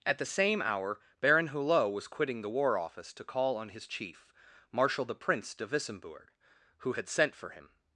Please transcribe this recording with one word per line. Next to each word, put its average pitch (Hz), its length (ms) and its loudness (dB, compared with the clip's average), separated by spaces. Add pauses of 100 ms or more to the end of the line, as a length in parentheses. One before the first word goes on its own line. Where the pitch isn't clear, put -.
At 139 140 0
the 139 80 -2
same 196 380 2
hour 101 360 -2 (200)
Baron 156 300 4
Hulot 143 420 4
was 101 160 -4
quitting 131 340 -2
the 104 80 -6
War 127 260 2
Office 85 380 -6
to - 100 -14
call 131 320 0
on 110 140 -8
his 107 160 -12
chief, - 480 -10 (380)
Marshal 131 340 2
the 117 80 -6
Prince 123 400 0
de 110 140 -6
Wissembourg, 98 640 -4 (480)
who 127 160 -2
had 117 140 -4
sent - 280 2
for - 160 -12
him. 73 180 -18 (260)